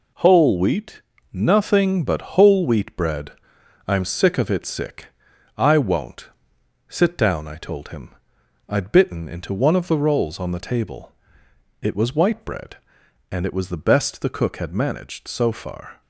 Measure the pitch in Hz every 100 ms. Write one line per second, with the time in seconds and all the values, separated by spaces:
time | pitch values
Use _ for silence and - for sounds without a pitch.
0 | _ - 180 185 147 90 95 185 - -
1 | _ _ _ 92 117 208 - 202 196 190
2 | 123 78 - - 208 196 156 113 - -
3 | 85 73 73 - _ _ _ _ - 98
4 | 92 - 185 - 107 95 - - - -
5 | - _ _ _ _ - 127 156 110 85
6 | 60 - - _ _ _ _ _ _ -
7 | 175 - 107 82 76 78 - 76 76 78
8 | 64 - _ _ _ _ - 104 95 -
9 | - 85 80 85 - 98 135 180 170 156
10 | 147 147 80 80 90 87 - 123 101 58
11 | - _ _ _ _ _ _ _ 107 -
12 | 117 147 190 - - - - - _ _
13 | _ _ _ 90 87 95 92 85 - 135
14 | - - 135 - 110 - 80 90 139 69
15 | - - - - 117 110 - - - -